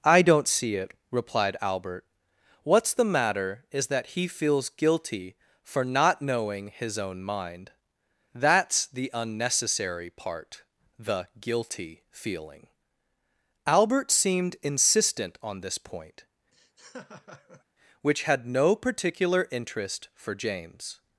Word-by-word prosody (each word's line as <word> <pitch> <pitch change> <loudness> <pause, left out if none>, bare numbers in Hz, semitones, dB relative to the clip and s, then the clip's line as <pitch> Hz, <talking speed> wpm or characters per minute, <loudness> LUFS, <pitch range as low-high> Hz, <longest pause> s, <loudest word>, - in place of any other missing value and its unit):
"I 170 +4 +9
don't 160 -5 +6
see 110 -5 +2
it," 95 0 -8 0.2
replied 105 -5 -1
Albert. 95 -1 -5 0.6
"What's 215 +7 +5
the 245 - +3
matter 105 - -1
is 140 -1 -2
that 135 -2 -3
he 180 0 -1
feels 145 -5 0
guilty 155 - -1 0.3
for 130 - -2
not 140 +7 +3
knowing 105 -7 -3
his 110 0 -7
own 95 -3 -7
mind. 95 -2 -8 0.6
That's - - +4
the 130 +1 -7
unnecessary 115 -6 -1
part. - - -11 0.3
The 90 +1 -4
guilty 115 -8 -6
feeling," 80 - -10 1.0
Albert 255 +7 +4
seemed 180 -2 +4
insistent 145 - +4
on 105 -3 -8
this - - -5
point, - - -16 1.8
which 150 0 +1
had 140 -5 +1
no 130 - +3
particular 185 -6 0
interest 120 -5 -6
for - - -9
James. 85 -3 -8
125 Hz, 115 wpm, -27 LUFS, 100-165 Hz, 1.8 s, I